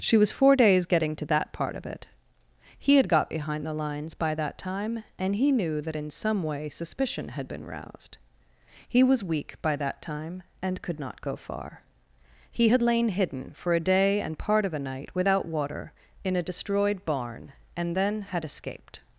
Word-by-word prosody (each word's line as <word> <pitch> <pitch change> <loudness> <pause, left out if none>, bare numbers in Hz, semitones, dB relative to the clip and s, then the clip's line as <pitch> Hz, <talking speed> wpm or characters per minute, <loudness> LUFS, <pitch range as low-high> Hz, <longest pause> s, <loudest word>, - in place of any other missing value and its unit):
She 225 - +6
was 210 -1 +6
four 275 0 +7
days 195 -9 +6
getting 160 -4 +2
to 150 - -5
that 150 0 +1
part - - -3
of - - -10
it. - - -9 0.7
He 280 - +6
had 270 -2 +6
got 160 -4 +3
behind 150 -1 -4
the 155 - -4
lines 150 +1 -4
by 160 -2 0
that 155 -2 -4
time, 210 +4 -4 0.2
and 190 +2 0
he 275 +7 +3
knew 170 - +1
that 160 +1 -5
in 150 0 -5
some 215 +6 +1
way 150 -2 -4
suspicion 245 - -2
had - - -7
been - - -9
roused. - - -11 0.7
He 250 +1 +6
was 260 -3 +5
weak 160 -5 -4
by 155 -2 +1
that 140 -1 -4
time, 160 +3 -7 0.2
and 185 0 -3
could 170 -3 -6
not 135 -3 -8
go - - -4
far. - - -11 0.7
He 235 -1 +4
had 245 +2 +5
lain 235 -1 +3
hidden, 180 -9 -2
for 175 - -1
a 170 - +4
day 195 +4 +3
and 160 - -5
part 210 -1 +2
of 170 - -6
a - - -3
night, 135 0 -7
without 195 +1 +3
water, 150 -3 -4 0.3
in 185 -1 0
a 180 - +1
destroyed 200 +2 -1
barn, 135 -2 -4 0.2
and 170 0 -2
then 205 +2 0
had 175 -2 -2
escaped. 155 - -7
175 Hz, 195 wpm, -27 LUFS, 155-205 Hz, 0.7 s, four